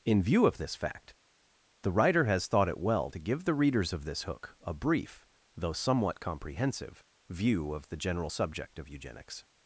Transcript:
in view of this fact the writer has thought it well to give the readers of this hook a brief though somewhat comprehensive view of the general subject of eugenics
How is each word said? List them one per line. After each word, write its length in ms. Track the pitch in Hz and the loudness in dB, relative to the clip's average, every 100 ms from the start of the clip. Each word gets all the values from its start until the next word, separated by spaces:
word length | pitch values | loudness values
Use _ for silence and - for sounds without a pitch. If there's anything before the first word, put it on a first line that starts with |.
in 200 | - 104 | 4 4
view 240 | 92 202 196 | 6 6 4
of 100 | - | 2
this 180 | 78 | -8
fact 380 | - - - - - _ _ _ _ _ _ | -6 -6 -8 -18 -20 _ _ _ _ _ _
the 80 | 98 | 0
writer 320 | 90 147 170 | 4 4 4
has 240 | 120 95 - | 4 2 2
thought 200 | 107 92 | 2 4
it 120 | - | 2
well 320 | 95 107 67 | 0 0 0
to 100 | 85 | -4
give 240 | 80 147 | -4 -2
the 100 | 180 | 0
readers 400 | 147 147 123 87 | 2 4 4 0
of 120 | 85 | -2
this 180 | 76 71 | -6 -8
hook 340 | - 67 - - | -8 -10 -12 -12
a 120 | - | -8
brief 540 | 78 147 160 - - _ _ _ - | -4 0 -2 -2 -16 _ _ _ -6
though 160 | 85 | -4
somewhat 480 | 85 - 131 98 - | -2 0 2 0 -2
comprehensive 840 | - 78 78 76 135 - 62 - _ _ _ | -6 -6 -8 -2 -4 -4 -12 -16 _ _ _
view 440 | 85 113 98 73 | -2 0 2 0
of 160 | 76 - | -6 -8
the 80 | 78 | -6
general 340 | 95 87 80 | -4 -2 -4
subject 500 | - 90 76 69 - | -4 -4 -4 -10 -12
of 100 | 71 | -14
eugenics 580 | 71 67 57 - - _ _ | -14 -14 -16 -16 -18 _ _